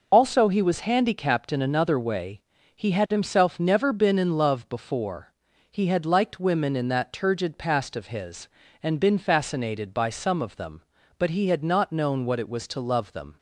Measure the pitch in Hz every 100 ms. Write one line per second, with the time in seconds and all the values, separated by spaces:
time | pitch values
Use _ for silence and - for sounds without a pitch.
0 | _ 214 262 - 214 196 180 165 - 247
1 | 240 202 143 123 - 139 135 151 165 135
2 | 117 104 90 101 _ _ _ _ 214 180
3 | 208 208 196 202 180 - 175 202 277 208
4 | 202 196 180 156 151 131 - 120 - 127
5 | 104 85 - _ _ _ _ - 185 180
6 | 156 180 214 - 185 165 143 135 123 127
7 | 120 - 190 185 175 - 165 147 - 117
8 | - 113 90 87 - _ - _ 160 156
9 | 196 208 - 160 135 139 113 107 101 117
10 | 117 - 190 180 110 - 85 78 _ _
11 | _ _ 175 175 196 165 160 185 190 160
12 | 147 135 123 123 104 117 - 139 120 123
13 | 104 - 73 73